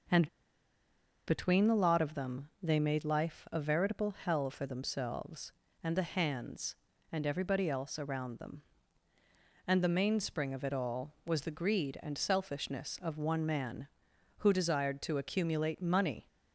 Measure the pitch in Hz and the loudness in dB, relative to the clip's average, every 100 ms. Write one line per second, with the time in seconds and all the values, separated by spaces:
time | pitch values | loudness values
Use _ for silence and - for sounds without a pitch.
0 | - 175 151 _ _ _ _ _ _ _ | 4 4 4 _ _ _ _ _ _ _
1 | _ _ - 160 - 185 214 220 180 170 | _ _ -2 0 4 4 6 4 4 4
2 | 151 151 127 127 143 _ 165 156 151 151 | 2 -2 -4 -6 -10 _ 2 4 4 2
3 | 151 151 165 - - 165 147 156 196 - | 2 0 0 -4 -6 -4 0 2 0 0
4 | 208 196 - 160 135 - 135 127 139 - | -4 -2 -2 0 0 -4 -4 -4 -4 -4
5 | 120 - - 160 - _ _ _ 165 165 | -4 -4 -8 -12 -14 _ _ _ -2 0
6 | 170 - 160 131 120 - - - _ _ | 0 0 0 0 -6 -8 -10 -10 _ _
7 | _ 160 147 151 190 196 180 135 139 - | _ -2 -2 -2 0 0 2 -2 -4 -8
8 | 147 135 127 117 - 151 _ _ _ _ | -4 -4 -4 -8 -10 -12 _ _ _ _
9 | _ _ _ _ _ _ - 185 175 175 | _ _ _ _ _ _ 0 2 4 2
10 | 202 214 - - 139 135 135 135 123 123 | 2 0 -2 -2 -2 -2 -2 -2 -2 -4
11 | 139 _ - 156 156 147 175 214 139 - | -8 _ -2 0 -2 -2 2 2 0 -4
12 | - 143 - 190 - 139 - 185 147 - | -6 -4 2 2 0 -6 -4 -6 -6 -6
13 | 180 151 151 160 160 151 127 - 135 _ | -4 -2 0 0 2 0 -2 -6 -12 _
14 | _ _ _ - 208 185 165 147 139 139 | _ _ _ 2 4 4 2 0 0 -2
15 | - 147 - - 165 156 156 - 175 185 | -2 -2 -2 -2 0 0 0 -2 2 2
16 | 185 113 - _ _ | 2 -4 -12 _ _